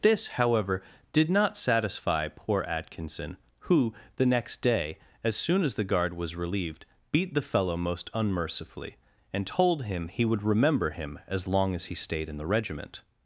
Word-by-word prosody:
This, 215 0 +6
however, 110 -6 +1 0.3
did 155 +1 +5
not 205 +2 +3
satisfy 115 -5 +2
poor - - -2
Atkinson, 80 -2 -6 0.3
who, 135 -10 +4 0.2
the 130 - +2
next 125 -3 +1
day, 110 -11 +1 0.3
as 115 -2 +2
soon 180 - +3
as 135 -9 0
the 105 - 0
guard 90 -3 +1
was 85 -1 -5
relieved, 85 -2 -4 0.3
beat 175 +3 +1
the 145 - +2
fellow 90 -9 0
most 85 0 -3
unmercifully, 95 - -2 0.4
and 100 0 -1
told 175 - +2
him 90 -6 -4
he 115 +7 0
would 110 -2 0
remember 110 - +3
him 75 -3 -8
as 95 -1 -2
long 95 0 +2
as 90 +1 +1
he 90 - -6
stayed 80 -1 -1
in 75 - -8
the 75 - -7
regiment. 105 +2 -2
100 Hz, 170 wpm, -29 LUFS, 85-125 Hz, 0.4 s, This